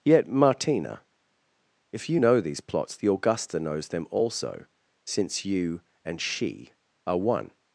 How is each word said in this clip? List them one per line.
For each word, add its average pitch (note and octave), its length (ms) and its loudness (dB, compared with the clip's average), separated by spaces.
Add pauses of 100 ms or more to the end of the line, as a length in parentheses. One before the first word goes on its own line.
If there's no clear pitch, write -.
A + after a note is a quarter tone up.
"Yet, D3+ 240 6
Martina, C3 720 2 (920)
if - 160 -10
you E3 120 0
know A#2+ 240 6
these D2 180 -6
plots - 380 -6
the G2+ 140 2
Augusta G2 460 -2
knows D#2 300 -4
them E2+ 220 -6
also, A2 560 -4 (400)
since - 400 -4
you F2 360 -2 (220)
and E2 160 -8
she - 520 -6 (340)
are F2+ 120 0
one." F#2 340 -2 (240)